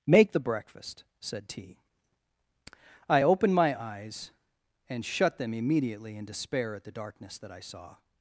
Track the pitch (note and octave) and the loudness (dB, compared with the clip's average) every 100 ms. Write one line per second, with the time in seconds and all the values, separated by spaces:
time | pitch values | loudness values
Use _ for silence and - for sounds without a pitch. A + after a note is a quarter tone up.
0 | - F#3 G#3 E3 B2 A2 - - - - | 8 8 8 4 -2 -4 -6 -18 -18 -18
1 | _ _ - G#2+ G2 - F#2+ - _ _ | _ _ -10 -10 -10 -14 -14 -20 _ _
2 | _ _ _ _ _ _ - - - - | _ _ _ _ _ _ -20 -20 -20 -20
3 | - D3 C#3+ F#3 G#3 F#3 D#3+ A#2 A2+ G2+ | 2 4 6 4 4 4 2 0 -10 -10
4 | A2 - - _ _ _ _ _ _ B2 | -12 -14 -16 _ _ _ _ _ _ -8
5 | G#2+ - F#3 - A#2 A2+ A#2+ D#3 B2+ G#2+ | -6 2 0 2 -6 -4 0 2 0 -6
6 | A2 G#2+ G#2 G2+ - C3+ A2+ G#2 - G#2+ | -12 -12 -12 -12 -4 -4 -4 -8 -12 -12
7 | G#2+ - G2 - G#2 F#2 - F2+ F2 - | -12 -14 -18 -16 -16 -16 -16 -16 -18 -20
8 | _ _ | _ _